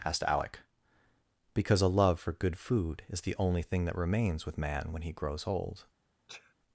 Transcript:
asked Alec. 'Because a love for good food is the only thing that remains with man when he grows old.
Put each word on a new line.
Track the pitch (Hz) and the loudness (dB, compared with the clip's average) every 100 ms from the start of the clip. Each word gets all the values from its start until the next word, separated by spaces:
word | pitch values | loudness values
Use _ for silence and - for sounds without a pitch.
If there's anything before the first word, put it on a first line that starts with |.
asked | 78 78 | -4 -2
Alec. | - 73 - - - _ _ _ _ _ _ _ _ | 0 0 0 -10 -20 _ _ _ _ _ _ _ _
'Because | - - 98 | -2 4 4
a | 95 | 6
love | 95 95 82 | 6 4 4
for | - | -4
good | 80 92 82 | -2 -2 -2
food | - 123 82 76 - | -2 0 0 -6 -8
is | 87 | -6
the | - - | -4 0
only | 92 87 | 2 2
thing | 82 92 87 | 0 0 0
that | - | 0
remains | 87 104 110 80 | 0 2 2 0
with | - 76 | -4 -4
man | 76 71 82 | -2 -2 -4
when | 85 | -6
he | 80 | -6
grows | 78 76 76 - | -4 -4 -4 -2
old. | 92 90 92 - _ _ _ _ - _ _ _ | -2 -4 -8 -18 _ _ _ _ -20 _ _ _